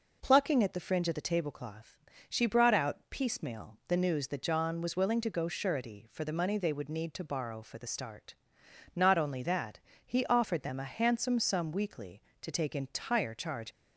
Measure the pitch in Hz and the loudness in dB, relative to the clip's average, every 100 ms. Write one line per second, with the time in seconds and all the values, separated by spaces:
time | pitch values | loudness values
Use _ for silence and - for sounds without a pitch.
0 | _ _ - 277 277 277 196 175 - 185 | _ _ 6 6 6 2 4 0 0 0
1 | 170 156 - 170 147 - 117 104 - _ | 0 -2 0 0 -2 -8 -10 -10 -18 _
2 | _ - - - 233 233 240 196 143 - | _ -20 -10 0 2 6 6 6 2 -2
3 | _ - 262 - 143 113 92 107 - 180 | _ -4 -2 -2 -6 -6 -10 -16 -2 2
4 | 180 156 135 143 - 160 165 165 170 - | 2 0 -2 -4 0 0 0 -2 -2 0
5 | 196 233 220 175 165 - 196 147 120 104 | 0 0 0 -2 -2 -2 0 -2 -4 -12
6 | 107 - 156 160 185 208 175 143 139 156 | -16 -6 -4 0 0 0 0 -2 -4 -4
7 | 165 - 165 139 120 110 110 113 120 - | -4 -6 -4 -4 -4 -8 -10 -12 -8 -8
8 | 123 107 - - _ _ - - - - | -8 -12 -18 -20 _ _ -20 -20 -10 4
9 | 185 185 147 127 127 180 110 - _ - | 6 6 2 -2 -2 -2 -2 -10 _ -20
10 | _ 254 240 240 226 156 139 131 135 - | _ -2 2 2 4 -2 -2 -6 -6 0
11 | 233 240 - 240 - 185 165 170 208 - | 2 2 0 0 0 0 -2 -2 -4 -6
12 | 95 98 _ _ - 160 151 143 135 - | -12 -14 _ _ -6 -2 -2 -2 -4 -8
13 | - 240 120 113 170 131 113 _ _ | -2 0 0 -6 -6 -6 -8 _ _